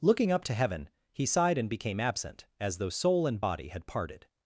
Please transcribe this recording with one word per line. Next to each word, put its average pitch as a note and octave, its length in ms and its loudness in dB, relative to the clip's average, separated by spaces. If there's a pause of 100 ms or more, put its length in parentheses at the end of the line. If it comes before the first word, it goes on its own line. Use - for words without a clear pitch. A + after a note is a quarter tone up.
Looking G3+ 280 4
up F3+ 140 2
to - 100 -4
heaven, F#2+ 360 0 (220)
he C#3 140 -2
sighed F3 320 2
and A2+ 120 -2
became G#2 300 -4
absent, - 480 -4 (120)
as G2 180 -2
though G2 120 -2
soul F3+ 380 2
and A2+ 140 -2
body E2 300 -4
had F2 180 -10
parted. F2 400 -6 (180)